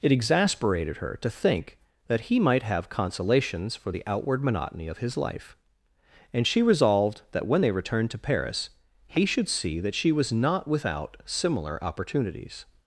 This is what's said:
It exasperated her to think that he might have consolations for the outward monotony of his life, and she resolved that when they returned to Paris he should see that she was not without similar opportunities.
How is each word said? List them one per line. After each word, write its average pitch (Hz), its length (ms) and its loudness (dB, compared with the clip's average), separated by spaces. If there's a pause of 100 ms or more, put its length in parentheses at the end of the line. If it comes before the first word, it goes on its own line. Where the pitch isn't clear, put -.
It 151 100 4
exasperated 113 840 2
her - 240 -8
to - 80 -2
think - 480 0 (300)
that 117 140 2
he 240 180 2
might 127 240 4
have 98 260 -2
consolations 98 840 0
for - 160 -6
the 92 180 -6
outward 131 360 -2
monotony 82 440 -2
of 80 120 -8
his 120 180 -4
life, - 400 -6 (760)
and 120 160 0
she 233 140 2
resolved 107 600 4 (100)
that - 140 -2
when 156 160 2
they 127 120 4
returned 113 400 -2
to 110 60 -8
Paris - 520 -4 (400)
he 175 140 2
should 196 240 0
see 82 320 -4
that 101 140 -4
she - 180 2
was 147 220 0
not 143 340 0
without 143 560 -4
similar 82 580 -2
opportunities. 92 840 -4 (200)